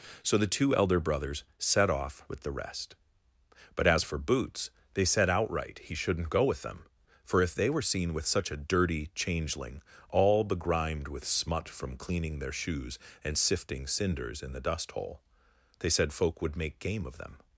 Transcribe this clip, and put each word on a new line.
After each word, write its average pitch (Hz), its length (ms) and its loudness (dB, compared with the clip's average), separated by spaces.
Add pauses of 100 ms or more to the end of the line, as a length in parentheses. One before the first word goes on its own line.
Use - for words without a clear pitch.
(240)
So - 140 4
the 104 100 4
two 139 280 2
elder 90 240 6
brothers 73 440 -2 (140)
set 101 320 4
off 69 380 -2
with - 140 -10
the 73 100 -4
rest; - 440 -8 (800)
but - 100 0
as 82 180 6
for - 140 -4
Boots, 80 540 -2 (240)
they 95 100 2
said 92 240 4
outright 85 500 -2
he - 160 -10
shouldn't 85 360 -2
go 98 120 4
with 127 200 0
them, 52 220 -10 (380)
for 92 200 4
if 87 100 0
they 101 160 2
were 147 140 0
seen 85 320 0
with 76 100 -4
such - 240 0
a 76 80 -6
dirty, 80 560 0
changeling, 71 680 -4 (260)
all 101 340 4
begrimed 80 640 -2
with 71 180 -8
smut - 440 0
from 65 280 -8
cleaning 82 420 -4
their 67 120 -6
shoes 67 460 -6 (260)
and 76 140 -2
sifting 69 520 0
cinders 69 540 -2
in 67 120 -10
the 64 80 -8
dust 82 320 -4
hole, - 280 -8 (580)
they 87 100 0
said 78 240 2
folk - 280 0
would 76 140 -2
make 78 240 -6
game 98 260 -4
of - 120 -12
them. - 220 -14 (200)